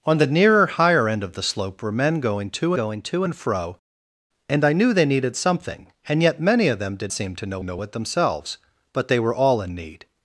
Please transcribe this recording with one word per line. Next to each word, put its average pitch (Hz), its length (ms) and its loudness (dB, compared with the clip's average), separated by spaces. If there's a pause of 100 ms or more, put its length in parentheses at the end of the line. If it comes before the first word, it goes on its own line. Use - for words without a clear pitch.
On 156 140 2
the 151 100 4
nearer 196 380 6
higher 165 420 2
end 107 160 -2
of 92 100 -8
the 95 100 -8
slope 98 400 -6
were 107 80 -4
men 143 300 0
going 101 300 -2
to 170 240 -2
going 107 280 -4
to 180 200 -4
and 175 140 -4
fro, 90 420 -4 (680)
and 147 160 2
I 147 80 4
knew 226 200 2
they 180 120 4
needed 135 320 0
something, 170 560 -4 (140)
and 156 160 2
yet 160 180 2
many 208 280 2
of 110 100 0
them 98 180 -4
did 98 160 -8
seem 92 240 -6
to 104 100 -8
know 95 160 -6
know 92 200 -8
it 104 100 -10
themselves, 113 640 -2 (340)
but 131 160 -2
they 123 120 2
were 113 160 0
all 131 260 2
in 90 140 -6
need. 80 320 -12 (180)